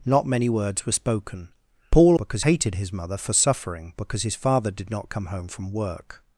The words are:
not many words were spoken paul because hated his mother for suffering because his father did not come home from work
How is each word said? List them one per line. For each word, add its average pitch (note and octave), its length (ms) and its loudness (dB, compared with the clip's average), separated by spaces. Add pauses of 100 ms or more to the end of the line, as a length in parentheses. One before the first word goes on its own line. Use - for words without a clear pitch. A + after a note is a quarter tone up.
not C3+ 200 2
many B2 240 0
words G2+ 360 -2
were A#2+ 60 -2
spoken G2+ 600 -4 (380)
paul E3+ 260 8
because G#2+ 260 -2
hated C#3+ 340 2
his F#2+ 180 -6
mother F#2 240 -6
for - 160 -6
suffering E2+ 640 -2
because G#2 260 -4
his A2 120 -2
father B2+ 360 0
did F#2+ 200 -10
not G#2 180 -6
come G2 180 -6
home F2 220 -8
from F#2+ 220 -8
work G2+ 540 -8 (120)